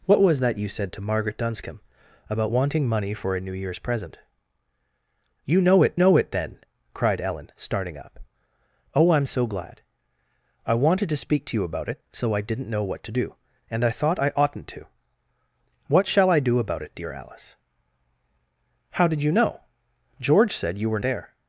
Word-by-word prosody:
What 200 +1 +6
was 170 -8 +5
that 125 -4 +1
you 105 0 -3
said 100 -1 -4
to - - -10
Margaret 110 +1 -2
Dunscombe 115 -2 -5 0.5
about 110 0 -1
wanting 140 +5 +1
money 105 -3 -1
for 95 -2 -3
a 95 - -2
New 95 0 -8
Year's 95 -2 -6
present?" 120 -4 -5 1.3
"You 175 +7 +3
know 185 +1 +6
it - - +1
know 185 +1 +6
it, - - +1
then!" - - -4 0.3
cried - - +1
Ellen, - - -5
starting 90 -6 -4
up. 70 - -18 0.8
"Oh, 165 +4 +6
I'm 145 -3 +3
so 125 -2 0
glad! 95 -6 -8 0.8
I 115 - +2
wanted 165 - +2
to 150 - 0
speak 150 +1 0
to 115 - -3
you 100 - 0
about 80 -1 -5
it, - - -6
so 115 -3 -2
I 105 - 0
didn't 115 +4 -5
know 105 -2 -1
what 95 - -6
to - - -9
do, - - -2 0.3
and 115 +1 -2
I 120 - +4
thought 150 +8 0
I 140 +1 +1
oughtn't 145 0 0
to. - - -13 1.0
What 180 +7 +5
shall 190 -1 +4
I 165 -4 +5
do 125 -2 +2
about 115 - -3
it, - - -12
dear - - -8
Alice? - - -15 1.4
How 175 -1 +4
did 155 -3 -2
you 150 +1 +2
know? - - +2 0.6
George - - +4
said 85 +4 -2
you 110 +2 -1
were 110 -1 -1
there." 130 -1 -3
120 Hz, 190 wpm, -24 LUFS, 105-150 Hz, 1.4 s, What